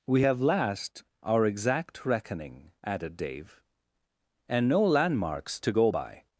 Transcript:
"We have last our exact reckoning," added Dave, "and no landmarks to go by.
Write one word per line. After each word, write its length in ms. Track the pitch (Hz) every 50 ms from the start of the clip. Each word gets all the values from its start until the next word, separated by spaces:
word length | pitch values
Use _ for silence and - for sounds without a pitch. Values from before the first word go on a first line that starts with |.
| _
"We 160 | - 131 131
have 180 | 131 135 131 123
last 640 | 131 147 185 196 135 104 101 - - - _ - _ _ _ _
our 220 | - - 113 113 110
exact 600 | 107 101 101 104 123 131 151 165 - - - -
reckoning," 640 | 131 123 110 - - 104 82 78 67 62 65 71 82 _ _
added 340 | - 104 101 92 82 80 85
Dave, 460 | 87 85 71 65 71 78 - - _ _ _ _ _ _ _ _ _ _ _ _ _ _ _ _ _ _ -
"and 200 | 123 120 120 123
no 140 | 147 196
landmarks 800 | 220 190 151 139 160 180 156 110 90 80 76 71 - - - -
to 120 | - 123
go 200 | 101 110 113 110
by. 360 | 90 78 65 55 50 - _ _ _